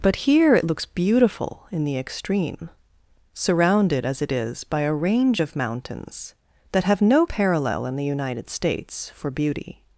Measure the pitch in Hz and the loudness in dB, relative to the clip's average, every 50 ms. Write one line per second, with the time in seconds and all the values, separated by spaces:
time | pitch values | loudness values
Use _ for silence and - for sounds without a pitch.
0 | - 190 190 - - 277 285 311 330 311 254 185 - 165 160 - - - _ 175 | 2 2 0 2 2 4 4 6 6 6 6 4 4 0 -4 -4 -6 -8 _ -2
1 | 175 196 220 254 247 208 - - - - - - - - 202 160 151 147 139 131 | 0 2 4 4 4 4 2 -4 -8 -8 -8 -14 -14 -8 -4 -2 -2 -2 -2 -4
2 | 131 - - - - - 190 202 175 - - - 165 165 - _ _ _ _ _ | -6 -6 -12 -12 -4 -2 -2 0 0 -2 -6 -10 -14 -16 -16 _ _ _ _ _
3 | _ _ _ _ _ _ _ - - - 175 165 170 175 196 214 202 175 151 131 | _ _ _ _ _ _ _ -6 -2 0 2 4 4 4 4 4 4 2 2 0
4 | 117 127 135 - 147 - 135 123 113 117 120 - - _ 160 151 147 147 156 147 | 0 -2 -2 -2 -2 -2 -2 -2 -2 -4 -6 -10 -8 _ -2 -2 0 0 -2 0
5 | 160 185 214 247 262 262 233 196 160 143 - 147 127 113 117 123 - - - - | 0 0 2 2 2 2 2 2 -2 -2 -2 -4 -4 -2 -4 -6 -8 -10 -12 -12
6 | - - - - - - _ _ _ _ _ _ _ _ - 190 185 185 208 185 | -12 -14 -14 -16 -18 -18 _ _ _ _ _ _ _ _ -2 0 2 2 2 4
7 | 208 208 254 311 339 - - - 202 185 175 156 139 120 87 87 120 127 131 139 | 4 6 6 4 4 2 0 0 2 2 2 2 0 -2 -2 -2 -4 -4 -4 -4
8 | 143 143 143 139 139 131 123 120 - - - - - 165 95 - - - - - | -2 -2 -2 -2 -4 -4 -6 -8 -10 -10 -8 -4 -2 -2 -2 -2 -8 -12 -14 -14
9 | - - - - - 147 135 151 151 151 143 - - - - _ _ _ _ | -14 -14 -14 -8 -8 -6 -4 -2 -2 -2 -2 -4 -8 -12 -16 _ _ _ _